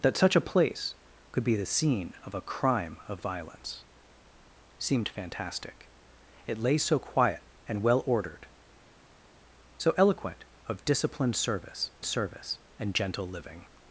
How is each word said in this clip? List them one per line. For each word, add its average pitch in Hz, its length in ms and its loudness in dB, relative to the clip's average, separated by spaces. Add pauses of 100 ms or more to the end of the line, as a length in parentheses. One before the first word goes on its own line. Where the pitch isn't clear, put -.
That 135 160 4
such 185 180 6
a 175 60 6
place - 540 0 (360)
could 123 120 -2
be 113 120 2
the 101 100 -2
scene 107 480 0 (100)
of 98 100 -10
a 95 80 -6
crime 107 640 -2
of 101 140 -8
violence - 640 -8 (920)
seemed 120 300 0
fantastic; - 840 -10 (560)
it 113 100 -4
lay 123 200 2
so 151 200 2
quiet 120 460 2 (240)
and 104 160 -2
well 120 220 6
ordered, 98 420 -2 (1300)
so - 200 2
eloquent - 480 2 (220)
of - 180 -6
disciplined 131 500 2
service - 560 -4 (140)
service - 540 -4 (180)
and 104 160 -4
gentle 95 340 -2
living. 87 400 -12 (240)